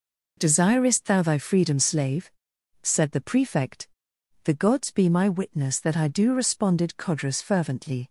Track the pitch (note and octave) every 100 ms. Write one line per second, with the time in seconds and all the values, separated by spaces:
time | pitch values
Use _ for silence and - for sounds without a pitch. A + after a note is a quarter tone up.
0 | _ _ _ _ E3+ D3+ F3+ B3+ B3+ A3+
1 | - G3 E3 D3+ - F#3+ E3+ C#3 - D#3
2 | C3+ C#3+ - _ _ _ _ _ - -
3 | D3+ C#3 - B3+ C4 D#3+ C3 - - _
4 | _ _ _ _ - D3 G3 C#4 - -
5 | F3+ F3 G3+ F3+ F#3+ D3+ C3+ - D#3+ E3
6 | D#3 D3 A3 B3+ A#3+ - G3+ E3+ E3+ -
7 | - D3 C#3 C3+ - G3 D3+ B2+ - B2+
8 | B2+